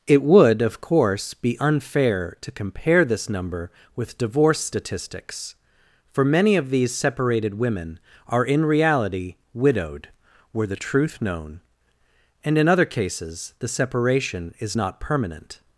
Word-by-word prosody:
It 145 -2 +7
would 145 - +8
of 115 -2 -2
course 105 -12 +1
be 120 -1 -3
unfair 135 - 0
to - - -11
compare 160 - +2
this 110 -6 -3
number 90 -3 -7 0.2
with 120 -3 -8
divorce 150 +6 +2
statistics, 155 - -7 0.6
for 135 - +1
many 180 +9 +4
of 160 -7 -1
these 125 -2 0
separated 125 -5 -1
women 100 -8 -4 0.3
are 120 +1 +1
in 145 +4 +1
reality 120 - +1 0.2
widowed, 105 - -1 0.4
were 110 -1 -2
the 100 - -6
truth 140 +9 -2
known, 85 -5 -7 0.8
and 150 +1 +1
in 155 +1 +4
other 180 -1 +5
cases 85 - -6
the 125 - -6
separation 125 -7 -1
is 110 0 -5
not 110 -5 -3
permanent. 115 - -5
120 Hz, 135 wpm, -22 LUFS, 95-145 Hz, 0.8 s, would